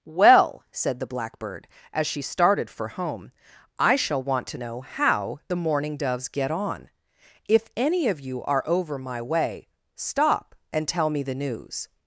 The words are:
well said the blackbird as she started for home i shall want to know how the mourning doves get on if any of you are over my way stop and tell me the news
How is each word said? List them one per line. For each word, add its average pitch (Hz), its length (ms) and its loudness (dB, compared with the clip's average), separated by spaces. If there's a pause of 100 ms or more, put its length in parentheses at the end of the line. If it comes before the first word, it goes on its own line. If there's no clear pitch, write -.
well 180 680 6
said 127 280 -2
the 127 60 -4
blackbird 113 600 -8 (260)
as 156 140 0
she - 140 -6
started 175 480 2
for - 180 -6
home 120 440 -6 (460)
i 180 180 4
shall 135 280 -2
want 127 240 0
to 156 100 -10
know 120 260 -6
how 131 680 -2
the 180 80 -2
mourning 151 400 0
doves 131 320 -2
get 135 220 -2
on 156 400 -4 (560)
if 214 280 4
any 302 320 0
of 160 120 -2
you 131 240 -6
are 139 240 0
over 160 300 0
my 127 240 -6
way 120 460 -2 (280)
stop - 580 0 (180)
and 156 160 0
tell 160 220 0
me 143 140 -2
the 131 100 -4
news 127 540 -6 (180)